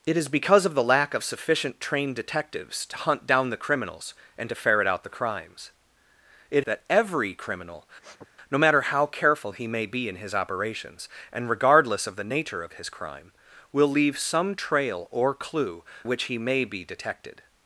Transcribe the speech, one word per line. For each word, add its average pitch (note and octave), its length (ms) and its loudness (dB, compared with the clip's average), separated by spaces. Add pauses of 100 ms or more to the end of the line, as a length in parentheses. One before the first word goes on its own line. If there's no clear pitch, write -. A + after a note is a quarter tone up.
It D#3+ 120 2
is D#3 100 0
because F3 380 6
of F3 80 0
the C3+ 100 4
lack C3+ 300 4
of A#2+ 100 -2
sufficient - 560 -2
trained C#3 360 -2
detectives - 720 -6
to - 100 -10
hunt - 300 -2
down C3 240 2
the A2 120 -6
criminals G#2 520 -4 (200)
and A#2 140 -8
to A#2 60 -4
ferret G#2+ 320 4
out F#2 160 0
the G2+ 60 -12
crimes. G2+ 640 -6 (800)
It C#3+ 160 2
that - 260 -4
every E3+ 440 2
criminal, F2 540 -10 (640)
no C#3 80 0
matter D3+ 240 6
how C#3+ 240 2
careful D3 460 0
he A#2 140 -8
may A2+ 180 -2
be A#2 240 -6
in F#2 80 -8
his G2 180 -10
operations G2 760 -4 (240)
and A#2+ 180 -6
regardless B2+ 560 6
of F#2 100 -10
the G2+ 80 -8
nature A#2 380 -6
of E2+ 120 -14
his - 140 -14
crime, D#2 440 -14 (400)
will C#3+ 160 6
leave C#3+ 300 2
some F#3 360 -2
trail B2+ 560 -2
or B2+ 240 0
clue G2+ 480 -4 (200)
which A#2+ 220 -2
he B2 140 -4
may B2+ 260 -2
be F#2+ 200 -8
detected. - 600 -12 (220)